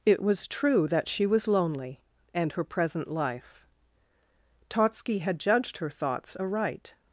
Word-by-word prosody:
It 205 -3 +6
was 200 -1 +1
true 280 - +3
that 160 -1 +1
she 200 - +1
was 220 +2 +3
lonely 150 - 0 0.3
and 170 -3 0
her 170 - -2
present 165 -2 -2
life; 145 -6 -5 1.0
Totski 220 -1 +1
had 180 -2 -2
judged 235 - +2
her 160 -3 -4
thoughts 140 -3 -4
aright. 205 +3 -3
180 Hz, 145 wpm, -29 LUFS, 155-210 Hz, 1.0 s, It